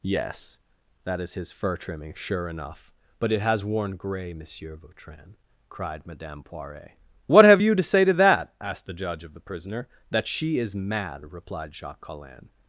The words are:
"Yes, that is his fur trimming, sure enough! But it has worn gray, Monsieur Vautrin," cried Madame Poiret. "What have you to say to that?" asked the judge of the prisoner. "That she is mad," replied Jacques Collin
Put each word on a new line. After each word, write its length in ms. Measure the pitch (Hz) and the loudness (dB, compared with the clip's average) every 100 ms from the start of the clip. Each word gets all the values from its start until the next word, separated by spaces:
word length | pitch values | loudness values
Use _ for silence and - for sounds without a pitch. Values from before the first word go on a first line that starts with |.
"Yes, 560 | 95 90 52 - - - _ _ _ _ | -2 -2 -4 -10 -14 -20 _ _ _ _
that 180 | 98 90 | -6 -6
is 140 | 87 | -4
his 160 | - 85 | -6 -8
fur 260 | - 98 87 | -4 -2 -2
trimming, 380 | - 80 76 | -6 -10 -10
sure 340 | - - 95 87 | -12 -4 -4 -2
enough! 420 | 80 73 - - _ _ _ | -6 -10 -14 -20 _ _ _
But 120 | 113 | 0
it 100 | 107 | 2
has 240 | 110 110 | 2 0
worn 300 | 101 110 101 | 0 -2 -2
gray, 400 | 92 98 95 90 | -6 -6 -6 -8
Monsieur 400 | 82 80 - 80 | -10 -12 -12 -12
Vautrin," 640 | 78 76 - - 71 90 104 _ _ _ | -14 -18 -20 -20 -20 -20 -20 _ _ _
cried 340 | - 87 78 | -10 -8 -8
Madame 380 | 85 78 78 73 | -12 -12 -12 -12
Poiret. 480 | - 80 71 73 - _ - _ | -14 -12 -12 -14 -18 _ -20 _
"What 200 | - 175 | 8 10
have 180 | 214 196 | 12 10
you 160 | 214 196 | 6 2
to 60 | |
say 200 | - 196 | 4 4
to 100 | 190 | 4
that?" 380 | 170 196 113 - _ | 6 6 4 0 _
asked 280 | 101 95 - | -10 -10 -10
the 120 | 85 | -6
judge 240 | 92 82 | -6 -6
of 120 | 80 | -10
the 120 | 78 - | -18 -10
prisoner. 400 | 90 95 110 147 _ _ | -10 -6 -8 -10 _ _
"That 160 | 113 - | -4 -2
she 320 | - 160 147 | -4 -2 -2
is 160 | 113 | -2
mad," 560 | 98 95 98 92 71 76 | -4 -4 -4 -4 -10 -12
replied 420 | 87 - 87 78 | -16 -10 -10 -10
Jacques 280 | 71 76 - | -12 -14 -14
Collin 480 | - 76 69 62 - _ | -14 -14 -14 -20 -20 _